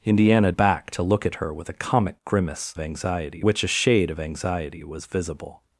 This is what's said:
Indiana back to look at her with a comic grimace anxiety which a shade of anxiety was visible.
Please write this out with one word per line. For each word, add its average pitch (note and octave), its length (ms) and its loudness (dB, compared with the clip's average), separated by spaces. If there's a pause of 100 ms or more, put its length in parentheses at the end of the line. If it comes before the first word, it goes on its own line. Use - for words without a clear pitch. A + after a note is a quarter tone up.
Indiana G#2+ 480 6
back F#2 400 2
to - 120 -4
look G2 240 2
at - 100 -2
her D#2 160 -6
with D2+ 160 -10
a E2+ 60 -10
comic - 500 0
grimace F2+ 540 -2
anxiety E2 640 -6
which G#2 240 2
a F#2+ 40 -2
shade G2+ 420 2
of D#2+ 80 -6
anxiety D#2+ 640 -6
was D#2 240 -12
visible. - 560 -8 (180)